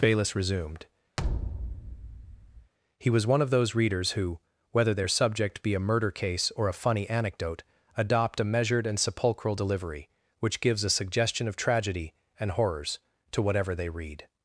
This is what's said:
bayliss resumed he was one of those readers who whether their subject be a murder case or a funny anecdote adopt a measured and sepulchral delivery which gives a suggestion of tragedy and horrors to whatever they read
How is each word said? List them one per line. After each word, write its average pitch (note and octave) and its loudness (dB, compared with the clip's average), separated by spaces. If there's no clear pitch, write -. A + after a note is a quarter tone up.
bayliss A2 4
resumed F#2 -2
he - 0
was A2+ 4
one C#3 4
of C3+ 2
those A#2+ 4
readers G2+ 2
who F2+ -2
whether A2+ 4
their F#2+ 0
subject A2 0
be G#2 0
a F#2 0
murder G#2+ 2
case F2+ -2
or G#2+ 0
a F2+ 0
funny G#2+ 0
anecdote G2 -4
adopt A#2 0
a A2 2
measured A#2 2
and G#2 -2
sepulchral - 0
delivery F#2 -2
which - -2
gives A2 2
a G2 0
suggestion A2+ 0
of G2+ -6
tragedy G2 0
and G#2 -2
horrors E2+ -2
to A#2 0
whatever G2 2
they F2 -4
read D#2+ -10